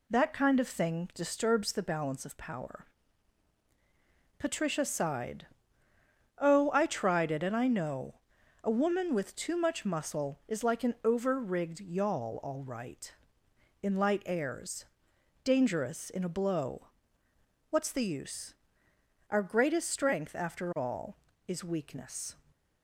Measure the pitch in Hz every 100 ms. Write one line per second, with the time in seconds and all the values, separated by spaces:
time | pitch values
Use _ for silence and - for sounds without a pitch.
0 | _ 226 - - 277 262 247 - 170 165
1 | 180 - 170 - 226 226 202 - 185 156
2 | 143 135 147 - - 131 131 - - _
3 | _ _ _ _ _ _ _ _ _ _
4 | _ _ _ _ 285 - 302 - 277 -
5 | 170 131 131 143 - _ _ _ _ _
6 | _ _ _ - 285 285 285 277 330 -
7 | 196 175 160 151 180 226 254 220 151 135
8 | 135 - _ _ _ _ - 226 320 349
9 | 359 220 185 - - 349 330 330 202 165
10 | - 156 143 147 - 214 233 233 247 -
11 | 220 240 254 269 214 180 170 165 196 175
12 | 208 165 113 113 139 135 131 117 123 -
13 | - - _ _ _ _ _ _ 202 190
14 | 202 202 - 180 139 - - - - _
15 | _ _ _ _ - 262 247 165 123 160
16 | - 190 180 165 196 175 127 135 - _
17 | _ _ _ _ _ _ _ 311 311 277
18 | 214 139 - - - _ _ _ _ _
19 | _ _ _ 208 190 220 285 330 - -
20 | 269 185 151 - 175 - 175 165 123 107
21 | - - _ _ - 175 175 165 - 143
22 | - - - - _ _ _ _